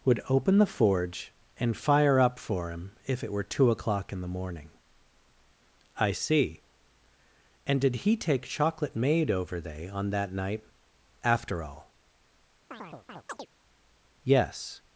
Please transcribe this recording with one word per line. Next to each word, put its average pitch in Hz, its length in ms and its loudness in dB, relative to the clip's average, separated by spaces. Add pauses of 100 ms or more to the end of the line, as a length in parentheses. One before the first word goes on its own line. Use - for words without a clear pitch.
Would 120 260 4
open 135 280 4
the 208 80 8
forge 92 680 0 (240)
and 117 200 0
fire 143 420 4
up 123 200 2
for 87 320 -4
him 85 220 -10 (120)
if 127 180 -4
it 107 80 -6
were 101 120 -2
two 127 260 2
o'clock 104 420 -2
in 95 100 -6
the 90 60 -6
morning." 90 440 -6 (1200)
"I 104 160 0
see. 98 520 0 (1040)
And 139 120 2
did 127 180 2
he 214 200 2
take 135 260 0
Chocolate - 520 -2
Maid 143 340 2
over 90 320 -2
they 78 260 -10
on 98 220 -4
that 101 240 -2
night, 95 300 -4 (600)
after 117 380 0
all?" 73 320 -14 (2250)
"Yes. - 600 0 (140)